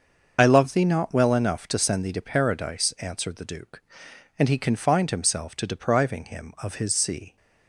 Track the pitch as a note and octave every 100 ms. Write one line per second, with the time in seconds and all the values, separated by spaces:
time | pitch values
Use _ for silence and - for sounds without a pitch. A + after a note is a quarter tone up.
0 | _ _ _ - B2 C3+ C3+ F3+ F3+ D#3+
1 | - B2+ A#2+ A#2+ A#2 G#2 - G2+ - G2
2 | F#2+ F2+ - C#3 C3+ E2 D#2 E2+ - -
3 | F#2 F2 - E2+ F2 E2 - - _ -
4 | - - _ - C3+ C3+ - A2+ - E3
5 | F3+ F#2 - E2 E2 - G2 G2 - A#2+
6 | C#3 F2 D#2+ D#2+ D#2 - G2+ - G#2 -
7 | - E2+ F#2+ _ _ _